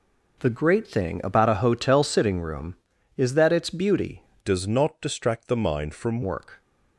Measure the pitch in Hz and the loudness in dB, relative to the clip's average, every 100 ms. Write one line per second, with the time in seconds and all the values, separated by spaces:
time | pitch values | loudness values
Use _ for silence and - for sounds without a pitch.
0 | _ _ _ _ 131 113 156 202 - - | _ _ _ _ -4 0 2 2 0 -4
1 | 85 87 95 110 110 101 120 117 - 139 | -2 -4 0 2 4 4 2 2 2 2
2 | 143 - 113 92 82 73 80 87 _ _ | 4 2 0 0 -4 -8 -10 -12 _ _
3 | _ - 127 143 156 170 170 170 196 190 | _ -2 0 4 4 2 -2 -4 0 0
4 | 90 92 _ _ - 92 95 120 151 _ | -2 -10 _ _ -2 -2 0 0 0 _
5 | 143 - 120 113 - 120 95 73 76 - | -8 -4 -4 -4 -4 0 0 -2 -6 -6
6 | 117 117 95 - - - _ _ _ | -4 -4 -4 -8 -12 -20 _ _ _